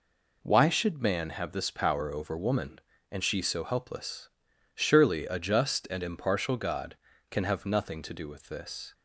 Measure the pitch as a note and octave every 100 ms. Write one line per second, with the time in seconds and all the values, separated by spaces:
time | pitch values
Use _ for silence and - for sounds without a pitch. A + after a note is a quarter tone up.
0 | _ _ _ _ - G#2 D#3 - A3 D#3
1 | A2+ F2 D#2 F2 F2 F#2+ - - F2 D2
2 | D2 D2 D2+ D#2+ G2+ C3 D2+ - _ _
3 | _ F#2+ - G2 F2 E2+ D#2+ B2+ - -
4 | - - - _ _ _ _ - - D3+
5 | C3+ D#2+ C#2+ F2+ E2+ A2 C#3 - - F#2
6 | F2 F2 F#2+ G2+ - B2 F2+ D2 - -
7 | _ _ _ - F#2 F#2+ G2 G#2 - D#2+
8 | - D#2+ D2+ D2 - D2+ - - - _